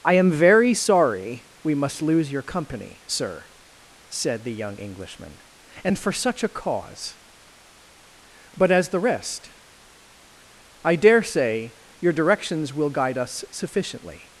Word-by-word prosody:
"I 170 - +4
am 185 0 +6
very 205 +10 +7
sorry 165 - +1 0.2
we 155 -1 0
must 140 +2 -3
lose 160 -1 +1
your 140 -1 -4
company, 160 +2 -9
sir," - - -5 0.6
said 115 -1 -3
the 120 - -7
young 105 -2 -9
Englishman, 95 -2 -15 0.4
"and 185 +1 0
for 200 - -2
such 245 +4 -2
a 220 - 0
cause; - - -7 1.4
but 185 -1 +3
as 180 -1 +4
the 185 - -1
rest! 245 - -3 1.3
I 165 - +3
dare 220 +6 +7
say 115 - -2 0.2
your 175 0 +2
directions 160 -3 0
will 150 0 -1
guide 130 -2 -2
us 125 - -5
sufficiently." - - -7
160 Hz, 135 wpm, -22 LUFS, 130-185 Hz, 1.4 s, very